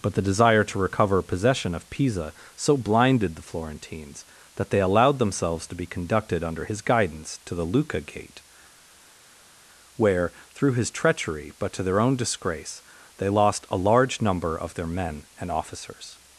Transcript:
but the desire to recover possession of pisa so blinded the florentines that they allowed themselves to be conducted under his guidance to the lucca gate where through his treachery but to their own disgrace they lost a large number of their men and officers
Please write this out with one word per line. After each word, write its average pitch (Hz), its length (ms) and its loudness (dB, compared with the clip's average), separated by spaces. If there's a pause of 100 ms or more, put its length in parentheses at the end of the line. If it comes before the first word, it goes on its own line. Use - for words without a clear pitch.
but 104 140 -2
the 110 60 2
desire 107 440 4
to - 140 -6
recover 98 420 2
possession 92 540 0
of - 140 -10
pisa 98 440 -2 (220)
so - 220 2
blinded 110 580 2
the - 80 -14
florentines 78 800 -10 (300)
that - 160 -4
they 98 100 4
allowed 117 380 4
themselves 92 480 -2
to - 80 -12
be 87 100 -6
conducted 87 580 -2
under 82 220 -6
his 104 200 -6
guidance 85 640 -2
to - 100 -10
the 85 120 -4
lucca 107 340 -2
gate - 420 -16 (1500)
where 92 380 2 (200)
through 139 200 0
his 120 180 0
treachery 78 680 -2
but 98 160 -4
to 101 100 -6
their 92 160 2
own 127 160 4
disgrace 90 680 -6 (360)
they 95 120 0
lost 104 400 4
a 101 80 0
large 117 440 4
number 87 360 0
of 82 160 -8
their 85 140 -6
men 85 380 -6 (140)
and 87 120 -8
officers - 680 -10 (180)